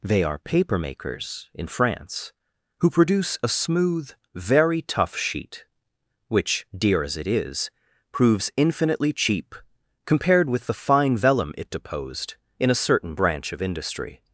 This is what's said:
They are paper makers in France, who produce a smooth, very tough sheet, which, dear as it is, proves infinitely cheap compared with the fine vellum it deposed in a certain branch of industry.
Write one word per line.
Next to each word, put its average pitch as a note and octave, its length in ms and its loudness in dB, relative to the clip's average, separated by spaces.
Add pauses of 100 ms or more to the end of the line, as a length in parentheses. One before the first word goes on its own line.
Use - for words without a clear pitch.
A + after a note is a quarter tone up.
They G2 200 2
are D2+ 160 -2
paper E3+ 400 0
makers C#2 760 -8
in D#2+ 140 -6
France, - 640 -4 (460)
who E3+ 120 4
produce F3+ 540 2
a A#2 40 -2
smooth, E3+ 640 -2 (220)
very D3+ 460 2
tough - 360 -2
sheet, - 500 -8 (640)
which, - 380 0 (100)
dear F#2 280 2
as D2 140 -8
it D2+ 100 -6
is, E2+ 420 -4 (420)
proves A2+ 440 2
infinitely D#3 560 0
cheap - 420 -4 (520)
compared F3 420 4
with B2 180 -2
the A2 80 -2
fine C#3 440 2
vellum G#2+ 400 2
it - 120 -10
deposed - 680 -8 (220)
in B2+ 120 2
a B2+ 40 4
certain F2 400 0
branch D#2+ 380 0
of E2+ 100 -6
industry. D#2+ 600 -6 (120)